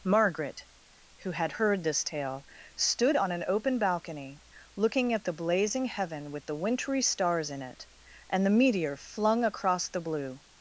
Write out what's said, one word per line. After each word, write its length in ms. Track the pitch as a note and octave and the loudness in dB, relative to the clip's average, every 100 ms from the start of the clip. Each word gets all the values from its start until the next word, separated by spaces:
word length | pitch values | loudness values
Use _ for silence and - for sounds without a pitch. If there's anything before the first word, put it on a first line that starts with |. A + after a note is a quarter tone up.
Margaret, 600 | F#3 G#3 G#3 D#3+ C#3 - - - - - - - | 4 4 4 0 -6 -8 -18 -20 -20 -20 -20 -10
who 100 | F#3+ | -8
had 220 | D#3 D#3+ | -2 -2
heard 340 | - G#3+ G3 | 2 2 2
this 220 | D#3+ D3 | 0 -2
tale, 400 | - D3+ C3+ C3+ - - - - | -4 -4 -4 -6 -12 -20 -18 -4
stood 400 | - - B3 | -4 2 2
on 160 | D4 F#3+ | 4 2
an 120 | F3 F3 | -2 0
open 320 | G3+ C4 B3+ | 0 0 2
balcony, 600 | G3+ F3 - D3+ C3+ C#3+ - - - | 2 0 -4 -10 -12 -16 -20 -20 -16
looking 360 | - A3 C4 B3 | 0 2 2 2
at 120 | A3 | 0
the 100 | F#3+ | -2
blazing 520 | D#3+ E3+ F3+ G#3 B3+ | -2 0 2 2 0
heaven 460 | C4 - F3+ D3+ D3 | -4 -2 -4 -4 -8
with 140 | C#3+ | -8
the 100 | - | -6
wintry 460 | D3+ G3 B3 - C4+ | -4 -2 -2 0 0
stars 480 | - - F3+ E3+ D3 | 0 0 0 0 -2
in 140 | C#3 | -6
it, 240 | B2+ - - - - - - | -10 -14 -20 -20 -20 -20 -2
and 160 | F#3+ | 2
the 60 | G3 | 4
meteor 440 | G#3+ C4 G3+ D3+ | 6 6 4 -2
flung 480 | C#3 - - G#3+ A3+ | -4 -10 0 2 4
across 460 | A#3 - F#3+ F3+ - | 0 0 0 0 -2
the 120 | F3+ | -6
blue. 380 | E3 D#3 C3+ C3 - - | -4 -4 -4 -10 -18 -20